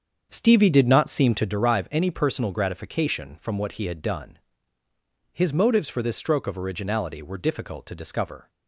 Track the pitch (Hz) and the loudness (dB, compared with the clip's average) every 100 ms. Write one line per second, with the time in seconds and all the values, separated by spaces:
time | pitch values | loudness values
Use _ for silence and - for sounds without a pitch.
0 | _ _ _ - - 233 202 139 123 131 | _ _ _ 0 6 6 8 6 6 4
1 | - - 127 110 98 104 117 110 90 151 | 4 2 2 2 -2 0 2 0 -2 -2
2 | 185 - 143 - 117 92 95 92 95 - | -2 0 -2 0 -4 -2 -2 -4 -6 -4
3 | 160 - 71 76 - 101 104 - 95 82 | -2 -4 -8 -10 -6 -4 -4 -4 -6 -4
4 | 107 85 58 - _ _ _ _ _ _ | -4 -4 -8 -20 _ _ _ _ _ _
5 | _ _ _ - 170 147 220 226 156 123 | _ _ _ -2 0 2 2 2 0 -4
6 | 117 - - 147 - 92 92 92 98 110 | -2 -2 0 0 0 -4 -6 -4 -2 -2
7 | 87 80 76 95 143 - - 76 - 85 | -4 -8 -10 -4 -4 -4 -10 -10 -10 -8
8 | 82 - 98 69 _ _ | -6 -4 -6 -8 _ _